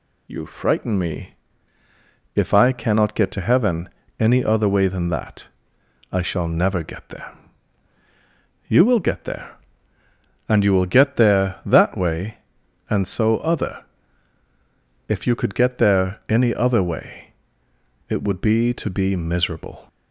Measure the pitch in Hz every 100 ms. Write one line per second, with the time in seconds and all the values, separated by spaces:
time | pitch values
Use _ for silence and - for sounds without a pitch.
0 | _ _ - - 80 - 107 160 120 101
1 | 85 80 92 _ _ _ _ _ _ _
2 | _ _ _ - 92 101 123 127 - 107
3 | 107 - 98 - 92 127 110 82 87 _
4 | _ _ 113 127 113 110 107 98 95 92
5 | 87 76 - - - _ _ _ _ _
6 | - 92 87 95 82 82 92 90 80 -
7 | _ - - - _ _ _ _ _ _
8 | _ _ _ _ _ _ _ 117 214 240
9 | - - - - - - _ _ _ _
10 | _ _ _ _ - 107 101 95 92 127
11 | 143 - 110 98 95 95 - 127 202 -
12 | 87 80 104 - _ _ _ _ _ 104
13 | 92 - 110 110 160 160 - - _ _
14 | _ _ _ _ _ _ _ _ _ _
15 | - 104 - 117 110 - 123 - 107 95
16 | 92 98 - 113 123 - 123 120 90 80
17 | - - - _ _ _ _ _ _ _
18 | _ 104 104 90 107 113 120 120 104 95
19 | 95 95 82 87 - 80 - - - _
20 | _